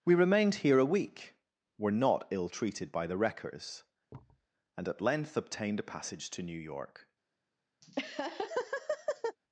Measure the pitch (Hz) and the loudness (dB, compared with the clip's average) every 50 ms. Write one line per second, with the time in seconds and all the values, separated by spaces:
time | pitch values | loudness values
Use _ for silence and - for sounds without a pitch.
0 | _ 175 175 170 180 180 202 214 214 202 196 - - 143 135 131 131 139 185 202 | _ 6 6 8 8 6 6 6 6 4 2 4 4 6 6 8 6 6 2 0
1 | 156 - - - - - _ _ _ _ _ _ _ _ _ - 104 104 104 110 | 0 -2 -8 -18 -20 -20 _ _ _ _ _ _ _ _ _ -2 0 2 2 4
2 | 131 131 95 67 - - 95 98 87 87 - - 123 104 - - 90 73 - 85 | 4 4 4 2 0 -2 -2 -2 -2 -4 -2 -2 -2 -2 -2 -4 -10 -4 -4 -4
3 | 85 82 90 95 113 110 - - - - - - - - - - _ _ _ _ | -2 -2 0 0 0 0 0 -4 -12 -10 -10 -12 -14 -14 -14 -16 _ _ _ _
4 | _ _ - - - _ _ _ _ _ _ _ _ _ _ - 90 90 85 - | _ _ -18 -18 -18 _ _ _ _ _ _ _ _ _ _ -6 -4 -4 -4 0
5 | 95 120 143 151 147 147 - 117 - - - - 107 104 104 101 - - - 82 | 0 0 0 0 -4 -4 -4 -6 -4 -4 -8 -4 -2 -2 -2 -4 -4 -8 -10 -10
6 | - - 95 82 - - - - 90 87 82 82 78 78 71 69 62 - _ - | -10 -10 -10 -10 -12 -12 -10 -8 -8 -8 -8 -10 -10 -10 -10 -10 -10 -10 _ -20
7 | - _ _ _ _ _ _ _ _ _ _ _ _ _ _ _ - - - 277 | -20 _ _ _ _ _ _ _ _ _ _ _ _ _ _ _ -20 -10 -8 -8
8 | - - - - 277 320 - - 415 - 659 523 440 - - 539 - - 605 - | -8 -8 -8 -8 -8 -8 -6 -8 -8 -4 -4 -6 -4 -4 -8 -8 -4 -6 -6 -4
9 | - - 523 - - 453 - _ _ _ | -4 -6 -6 -4 -6 -8 -8 _ _ _